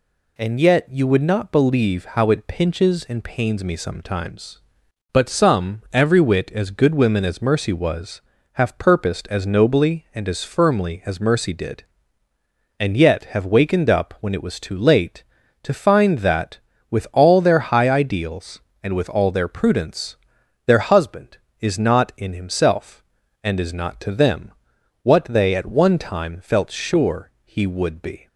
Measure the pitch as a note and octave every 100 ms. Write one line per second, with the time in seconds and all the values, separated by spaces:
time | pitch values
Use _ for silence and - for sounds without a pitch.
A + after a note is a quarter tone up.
0 | _ _ _ - A2+ A#2+ E3+ F3 - C3
1 | C3 C3+ D3+ G3+ G#3 D#3 C3 B2+ G#2+ F2+
2 | - - A2 G#2+ - - F3 - F#3 F3
3 | - A#2+ - - A2 G#2+ F#2 E2 - -
4 | - F2+ F2 G#2+ - - _ _ _ _
5 | _ C3 B2 - G3+ A2 F2+ G#2+ - B2
6 | D3 F#3 C#3 G2 - G#2+ F#2+ G2 C3+ D#3
7 | A#2 G#2 F#2 F2 B2 D3+ - F2 E2+ E2
8 | F#2 - _ _ _ - B2 _ - F3
9 | F#2 E2+ - G#2 G2 G2+ A2+ C#3 D3+ E3
10 | _ A2+ F#2+ F2 - - E3+ A#2 F2 E2+
11 | - F#2 G#2+ A#2 - F2 E2 - _ _
12 | _ _ _ _ _ _ _ _ G#2 G#2+
13 | D3+ G#2 - G#2+ F#2 A2 D3+ F#3 C#3+ F2+
14 | - - G#2 F#2+ F2+ - - F#2 B2+ C3
15 | F2 - _ _ _ _ - C3+ - G3+
16 | G#3 D3 F#2+ D#2+ D#2+ - _ _ _ A2+
17 | - - D#3 F#3 F3 E3 - A#2+ B2+ C3+
18 | C#3 F#2+ D#2+ F2+ - - _ _ G2+ F#2
19 | E2+ G#2 G2 F#2 F2 - A#3 C3+ D#2+ -
20 | - - _ _ _ _ - A#2 - G3
21 | C#3+ - - _ _ _ A2 F#2+ A2 B2
22 | B2 - G2 F2+ F#2 - C#3 G#2 - -
23 | _ _ _ _ G#2+ F#2+ E2+ F2 F2 -
24 | - G2 C#3+ D#2+ - _ _ _ _ _
25 | - C#3+ - A#2 F#2+ F#2 E2+ A#2+ F#3 F3
26 | - F2 E2 F2+ - G#2+ F2 - - E3+
27 | A2+ F2+ - _ _ - G2 F2+ F2+ D#2+
28 | D#2+ - _